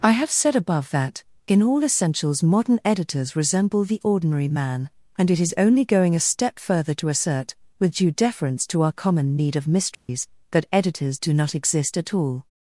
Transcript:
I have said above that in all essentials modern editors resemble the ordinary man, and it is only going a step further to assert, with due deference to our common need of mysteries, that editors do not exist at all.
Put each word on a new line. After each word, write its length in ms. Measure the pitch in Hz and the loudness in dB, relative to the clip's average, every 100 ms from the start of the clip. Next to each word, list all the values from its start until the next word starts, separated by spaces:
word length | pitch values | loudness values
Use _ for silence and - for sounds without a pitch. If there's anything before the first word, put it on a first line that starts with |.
I 80 | 220 | 4
have 180 | 226 311 | 2 0
said 240 | - 294 | 0 2
above 340 | 269 175 160 139 | 0 0 -2 -2
that 300 | 147 135 - - - | -4 -4 -8 -20 -20
in 160 | - 202 | 2 4
all 220 | 226 285 | 4 2
essentials 580 | 294 - 175 151 151 143 | 0 0 0 0 -2 2
modern 380 | 165 202 233 233 | 2 2 2 0
editors 520 | 208 202 160 139 131 | 2 -2 -2 -4 -4
resemble 480 | 156 147 185 196 208 | -2 0 0 0 0
the 180 | 202 214 | -2 -2
ordinary 440 | 214 196 165 147 143 | 0 0 0 0 -2
man, 420 | 147 135 127 135 _ _ | -2 -2 -4 -8 _ _
and 140 | - 180 | -2 0
it 100 | 175 | 2
is 140 | 175 - | 0 2
only 260 | 202 254 | 4 4
going 300 | 247 196 180 | 4 2 4
a 40 | 170 | 2
step 380 | - - 247 - | -2 -2 -4 -4
further 380 | - 175 151 | -2 -2 0
to 140 | 151 156 | -4 -2
assert, 440 | 143 175 135 135 - - _ | -2 -2 -2 -4 -14 -20 _
with 160 | 185 | -2
due 160 | - 185 | 2 0
deference 560 | 151 233 - 139 127 - | 2 -2 0 -4 -4 -4
to 140 | 165 | 0
our 100 | 156 | 0
common 440 | - 196 170 139 | 0 0 0 0
need 200 | 147 147 | 0 0
of 140 | 147 147 | -2 0
mysteries, 580 | 185 - - - 123 - - _ | 0 -2 -10 -10 -8 -10 -16 _
that 140 | 170 156 | -2 2
editors 460 | 190 190 - 139 135 | 0 0 -2 -4 -4
do 160 | 170 | 0
not 200 | 151 151 | 2 0
exist 440 | 151 - 160 139 175 | -2 -2 -2 -2 -4
at 160 | 165 | -2
all. 320 | 196 143 127 - _ | -2 -2 -4 -10 _